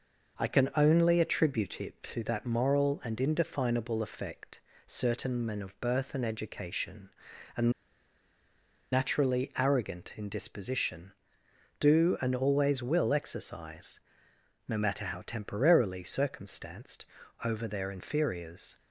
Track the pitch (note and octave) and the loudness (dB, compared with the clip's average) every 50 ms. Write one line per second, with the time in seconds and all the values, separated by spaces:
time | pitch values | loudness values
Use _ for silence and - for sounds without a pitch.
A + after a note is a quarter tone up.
0 | _ _ _ _ _ _ _ - A#2+ A2+ - D3 C3 C3+ - D3+ D3 D3+ D#3+ E3+ | _ _ _ _ _ _ _ -4 -4 4 4 4 4 4 4 6 6 8 8 6
1 | E3+ E3+ E3+ E3+ D#3+ - - - E3 D3 C3 A2+ G2+ - - - G2+ - - _ | 6 6 4 4 2 2 2 2 2 2 4 0 -2 -2 -4 -6 -8 -8 -8 _
2 | - - - A2+ G#2+ - A2+ G#2+ - A#2+ A2+ A#2 B2+ C#3 C#3+ C#3+ C#3+ C#3+ C#3+ - | -12 -6 -6 -4 -2 -2 -2 -2 -2 0 0 2 2 4 4 4 4 2 0 -2
3 | - A#2+ A2+ G#2+ C3 D3+ D#3 D#3+ E3 - - - B2+ A#2+ A#2+ A#2+ A2+ - A2+ A2 | -4 -6 -2 0 0 0 2 0 0 -2 0 0 0 2 2 0 0 -2 -2 -2
4 | A2 - - - G2+ E2+ - _ - - - - _ _ - - _ - - - | -2 -4 -4 -8 -6 -6 -6 _ -16 -20 -20 -20 _ _ -20 -20 _ -10 -6 0
5 | - A#2+ A#2 - - C3 B2+ A#2+ A#2 A2+ G#2+ G#2 G2 G2 - _ - A#2+ B2 C3 | 0 0 0 0 -2 -2 -2 -2 -2 -2 -4 -4 -6 -8 -8 _ -2 0 0 0
6 | B2+ - - C3+ B2 A2+ A2+ - A2+ G#2+ - - G2 F2+ F2 - - F#2+ F2 F#2 | -2 -2 -4 -2 -2 -2 -2 -4 -6 -8 -6 -8 -8 -6 -4 -6 -6 -6 -8 -16
7 | F#2+ G2 _ _ - - - - - - - - A#2 A#2 A#2+ _ _ _ _ _ | -16 -18 _ _ -20 -20 -20 -20 -20 -10 -4 0 0 0 0 _ _ _ _ _
8 | _ _ _ _ _ _ _ _ _ _ _ _ _ _ _ _ _ _ C3 C3 | _ _ _ _ _ _ _ _ _ _ _ _ _ _ _ _ _ _ -2 -2
9 | C3 - - - C#3 B2+ B2+ B2+ B2+ - - - B2+ C#3+ C#3+ C3 G2 - F2 F2 | 0 0 0 2 2 2 2 0 -2 -2 -2 0 2 4 2 2 0 -2 -8 -8
10 | - - - - G#2 G2+ - G2+ - - _ G#2 F#2+ A#2 B2+ - - - F#2 E2+ | -10 -12 -10 -8 -8 -6 -6 -6 -6 -6 _ -8 -6 -4 -4 -2 -4 -6 -6 -10
11 | F2 G2 _ _ _ _ _ _ _ _ _ _ _ _ _ _ - D3 D3+ D#3+ | -14 -18 _ _ _ _ _ _ _ _ _ _ _ _ _ _ 4 6 6 6
12 | E3 F3 G3 - C3+ B2+ B2 B2 C3 C#3 C#3 C#3+ C#3+ C#3+ C#3+ B2+ B2 B2 D#3 F3 | 4 4 2 2 0 0 0 2 2 2 4 4 4 2 2 0 0 0 2 2
13 | B2 A2+ C#3 D3 - - - G#2+ - - - E2+ E2 D#2+ D#2+ D#2+ - - - - | 2 2 2 0 0 -4 -6 -6 -6 -6 -8 -8 -10 -10 -12 -12 -14 -14 -14 -16
14 | _ _ _ _ _ _ _ _ _ _ _ _ _ - A2+ G#2+ G#2 G2+ F#2+ - | _ _ _ _ _ _ _ _ _ _ _ _ _ -2 0 2 2 2 0 -2
15 | G#2 F2+ F#2+ F#2 G2 - - A#2 G#2 - - G#2 B2+ D#3+ F3 C#3+ A2+ F#2+ F#2 F#2 | -6 -6 -6 -8 -8 -6 -6 -6 -6 -4 0 2 6 6 8 6 6 2 -2 -6
16 | F2+ - - - C#3 C3+ - - A2 - - - - E2 F2+ G2+ C3+ - - - | -8 -6 -2 0 -2 -2 -2 -8 -10 -10 -8 -10 -8 -10 -10 -12 -12 -12 -14 -14
17 | - _ - - - - _ _ - A#2 A2+ G#2+ A2+ G#2+ G#2+ G2 F#2+ G2 G2 F#2+ | -14 _ -18 -20 -20 -20 _ _ -4 -2 -2 -2 -4 -4 -2 -2 -4 -4 -4 -8
18 | - - - D3 D#3 B2 F#2 F2 E2+ E2 F2 - - - - _ _ _ | -8 -2 0 0 0 0 -2 -4 -8 -10 -10 -10 -12 -12 -12 _ _ _